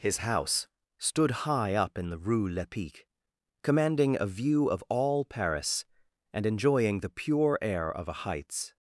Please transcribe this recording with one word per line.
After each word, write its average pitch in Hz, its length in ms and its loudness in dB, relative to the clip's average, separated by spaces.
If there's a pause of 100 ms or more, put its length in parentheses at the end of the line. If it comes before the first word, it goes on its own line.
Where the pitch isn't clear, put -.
His 104 240 0
house 107 420 0 (300)
stood - 480 2
high 117 300 0
up 101 200 2
in 87 140 -4
the 85 80 -6
Rue 101 320 0
Lepic, 87 560 -6 (560)
commanding 147 580 2
a 104 60 0
view 127 420 0
of 92 220 -2
all 139 360 0
Paris 85 600 -2 (480)
and 107 100 -2
enjoying 110 580 2
the 90 100 -6
pure 151 500 0
air 85 320 0
of 85 160 -6
a - 160 -8
heights. - 500 -6 (140)